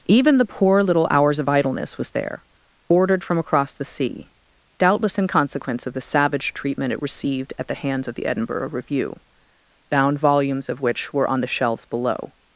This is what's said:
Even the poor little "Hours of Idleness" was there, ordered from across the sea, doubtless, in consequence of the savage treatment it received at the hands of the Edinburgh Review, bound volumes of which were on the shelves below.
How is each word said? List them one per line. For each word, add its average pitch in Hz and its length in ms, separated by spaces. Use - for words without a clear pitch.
Even 262 320
the 247 80
poor 196 380
little 170 280
"Hours 147 280
of 139 80
Idleness" 143 500
was - 140
there, - 320
ordered 180 340
from 170 140
across 147 360
the 180 120
sea, - 440
doubtless, 196 400
in 190 100
consequence 143 580
of 127 80
the 131 80
savage 143 520
treatment 139 380
it 104 100
received 135 580
at 135 80
the - 80
hands 135 320
of - 80
the - 100
Edinburgh 127 440
Review, 123 500
bound 139 300
volumes 139 500
of 139 120
which 120 320
were 139 140
on 131 140
the 123 60
shelves 117 380
below. 120 480